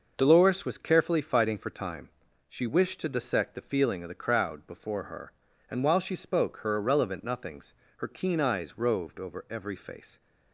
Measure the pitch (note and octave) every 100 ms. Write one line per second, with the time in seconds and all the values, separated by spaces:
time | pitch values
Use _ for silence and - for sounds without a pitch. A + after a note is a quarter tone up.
0 | _ - C3+ E3 F#3+ F3+ - - - E3
1 | - E3 - B2 A2 G#2+ - - F#2 D#2+
2 | D2+ _ _ _ _ - A#2+ D3 F#3 -
3 | D#3 B2+ - A#2 G2 - _ C#3 C3 F#2
4 | E2+ F2 - A#2+ F2 D2+ - F2 G#2+ G2+
5 | - D#2+ D2+ _ _ _ _ B2 C#3+ F3+
6 | - F#3+ - F3 A2 - G#2+ G#2+ G#2 D3
7 | G#2+ F#2 A#2 B2 F2 C#2+ - _ _ _
8 | A#2 - F#3 E3 C#3 G2 E2 - A#2+ G#2
9 | E2 - F#2 F2 - A2+ G2 F#2 - D#2
10 | - - _ _ _